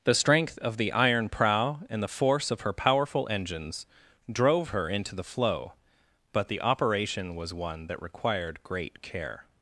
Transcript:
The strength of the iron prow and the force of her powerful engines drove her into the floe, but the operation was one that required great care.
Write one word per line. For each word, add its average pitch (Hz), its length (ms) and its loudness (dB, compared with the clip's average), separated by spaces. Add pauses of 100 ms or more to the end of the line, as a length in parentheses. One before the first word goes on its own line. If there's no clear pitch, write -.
The 120 120 6
strength 156 480 4
of 113 140 -2
the 110 140 0
iron 117 380 4
prow 117 580 2
and 110 140 -4
the 101 60 0
force 139 440 2
of 117 120 -4
her 104 100 -2
powerful 139 580 2
engines 85 560 -6 (460)
drove 147 380 4
her 90 180 -2
into 101 260 -4
the 92 140 -8
floe, 98 460 -2 (580)
but 104 160 0
the 104 140 -4
operation 104 760 0
was 82 160 -6
one 80 360 -6
that 80 140 -8
required 85 600 -4
great - 400 -6
care. 73 460 -10 (140)